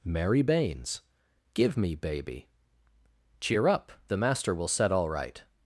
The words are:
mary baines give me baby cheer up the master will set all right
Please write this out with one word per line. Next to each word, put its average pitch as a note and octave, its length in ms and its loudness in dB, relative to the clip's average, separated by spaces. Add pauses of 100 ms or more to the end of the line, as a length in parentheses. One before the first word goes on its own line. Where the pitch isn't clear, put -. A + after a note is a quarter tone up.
mary F2+ 380 2
baines B2+ 600 -2 (520)
give A#2+ 240 2
me F2 180 0
baby C#2+ 520 -8 (920)
cheer D#3+ 280 2
up - 240 0 (160)
the G2 100 0
master A2 380 0
will E2+ 120 -4
set G2+ 240 2
all F2+ 180 2
right C#2 340 -6 (220)